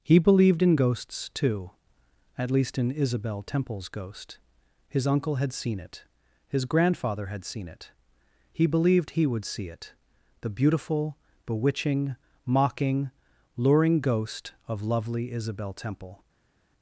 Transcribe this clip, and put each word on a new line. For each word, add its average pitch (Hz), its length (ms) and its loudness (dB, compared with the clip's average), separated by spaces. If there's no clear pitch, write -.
He 165 140 8
believed 185 460 6
in 175 120 6
ghosts - 580 -2
too, 104 380 -2
at 123 120 -4
least 131 300 0
in 123 120 0
Isabel 117 520 -4
Temple's 113 440 -6
ghost. - 520 -14
His 131 160 -2
uncle 143 300 0
had 131 180 -4
seen 110 260 -6
it; - 260 -16
his 131 160 -2
grandfather 127 600 0
had 98 180 -10
seen 98 220 -10
it; - 240 -18
he 165 120 2
believed 165 460 2
he 165 160 2
would 113 180 -2
see 98 220 -8
it - 280 -16
the 117 80 -6
beautiful, 151 680 0
bewitching, 139 680 0
mocking, 135 640 0
luring 156 420 4
ghost 113 540 -2
of 107 140 -4
lovely 117 500 -2
Isabel 104 400 -6
Temple. 95 500 -10